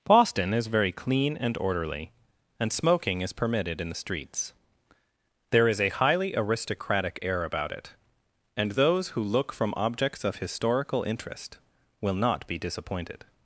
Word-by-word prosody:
Boston 200 - +6
is 115 0 +1
very 110 -4 +3
clean 135 - 0
and 120 -2 -1
orderly, 80 -4 -3 0.5
and 110 -1 0
smoking 165 - +2
is 95 - -3
permitted 110 -8 -1
in 85 -1 -4
the 85 - -7
streets. - - -4 1.0
There 115 0 +7
is 110 -2 +2
a 100 -1 +4
highly 180 - +2
aristocratic 105 -4 -1
air 90 -1 -1
about 80 - -3
it, - - -11 0.6
and 105 0 +1
those 165 - +3
who 115 - -3
look 120 +6 0
from 110 -2 -1
objects 120 +6 -1
of - - -1
historical 125 +3 -1
interest 110 +2 -7 0.4
will 100 -2 0
not 120 +5 0
be 85 - -3
disappointed. 90 +1 -7
110 Hz, 150 wpm, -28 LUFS, 95-130 Hz, 1.0 s, There